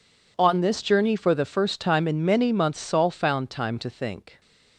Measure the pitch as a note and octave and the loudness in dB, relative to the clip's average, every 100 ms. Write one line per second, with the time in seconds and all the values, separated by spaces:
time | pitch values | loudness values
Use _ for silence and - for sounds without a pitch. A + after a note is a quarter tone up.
0 | _ _ _ - F3+ F3+ F3+ A3+ - G3+ | _ _ _ 2 2 4 0 -2 0 2
1 | A3 A3 F3+ D3+ C#3 - G3 - F#3 D#3 | 2 0 0 0 0 -2 -2 -2 0 0
2 | D#3+ D#3 E3+ A3 B3 G#3+ D#3 - - D#3+ | 0 0 2 2 2 0 0 -2 -2 0
3 | F3 - D#3 C#3 B2+ - A2+ A#2 B2 - | 0 0 -2 -2 -6 -6 -6 -4 -8 -8
4 | B2 E2 - - _ _ _ | -8 -8 -16 -20 _ _ _